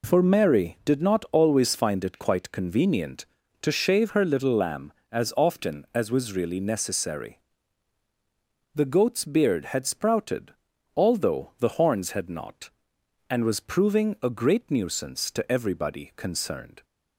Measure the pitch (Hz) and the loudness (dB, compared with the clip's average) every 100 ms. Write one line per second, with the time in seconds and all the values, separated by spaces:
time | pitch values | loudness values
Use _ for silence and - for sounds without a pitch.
0 | - 180 180 202 202 113 85 - - 143 | 2 4 4 4 4 4 2 -4 -2 0
1 | 180 214 - 156 160 139 123 - 110 98 | 2 0 2 4 4 4 2 0 0 0
2 | 95 - - 92 - - 90 98 190 123 | -4 -4 -2 -2 -2 -6 -2 0 2 0
3 | 73 64 - _ _ _ - - - 196 | -4 -10 -20 _ _ _ -4 -2 0 2
4 | 220 208 185 139 131 113 87 71 71 _ | 2 0 2 2 2 2 0 -4 -12 _
5 | _ 117 117 - 165 - - 73 - 123 | _ -4 -2 2 0 0 -8 -8 -6 -4
6 | 107 127 117 95 85 92 98 110 - - | 0 -2 -2 -4 -4 -4 -4 -4 -4 -4
7 | 90 76 53 - _ _ _ _ _ _ | -4 -8 -10 -16 _ _ _ _ _ _
8 | _ _ _ _ _ _ _ 147 139 170 | _ _ _ _ _ _ _ -2 2 4
9 | 233 - 156 151 135 85 - 135 131 - | 2 0 -2 2 2 2 -2 -4 -4 -2
10 | 214 226 - - - _ _ _ _ - | 0 0 -2 -8 -8 _ _ _ _ 2
11 | 208 233 110 69 - _ 117 - 165 107 | 2 4 2 0 -6 _ -2 2 2 2
12 | 90 101 92 82 53 _ - _ _ _ | -2 -6 -6 -10 -10 _ -20 _ _ _
13 | _ _ _ 123 113 107 - - 208 214 | _ _ _ -2 0 -2 -2 0 2 2
14 | 214 - 123 110 117 226 _ 135 87 - | 0 -2 -6 0 2 2 _ -2 -2 -6
15 | 67 65 - - - 127 110 82 76 73 | -8 -8 -6 -6 -2 -2 -2 -2 -4 -6
16 | 73 - 95 82 - 67 - - _ _ | -16 -10 -8 -6 -6 -10 -12 -20 _ _
17 | _ | _